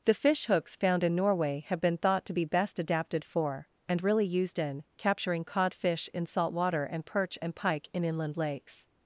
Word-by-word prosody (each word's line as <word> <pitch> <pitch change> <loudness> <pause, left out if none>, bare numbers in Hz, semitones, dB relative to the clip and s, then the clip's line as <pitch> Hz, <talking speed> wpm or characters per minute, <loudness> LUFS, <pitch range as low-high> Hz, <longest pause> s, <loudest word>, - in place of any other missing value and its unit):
The 220 - +7
fish 295 +4 +4
hooks 190 -8 +1
found 180 -2 +2
in 170 0 +3
Norway 165 -7 +1
have 185 -3 -1
been 170 -1 +2
thought 190 +1 +2
to 190 - -5
be 175 -1 +1
best 180 +4 0
adapted 165 -1 -1
for, 150 -5 -3 0.2
and 180 -1 0
really 210 +2 +3
used 180 0 -1
in, 145 -3 -3
capturing 185 -5 0
cod 185 +1 0
fish 170 -3 0
in 175 -1 -3
salt 170 0 -1
water 170 -4 +1
and 160 +2 -6
perch 195 -3 -1
and 165 0 -5
pike 165 -7 -1
in 180 - -1
inland 160 -2 -2
lakes. 150 -5 -5
175 Hz, 205 wpm, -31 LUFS, 160-185 Hz, 0.2 s, The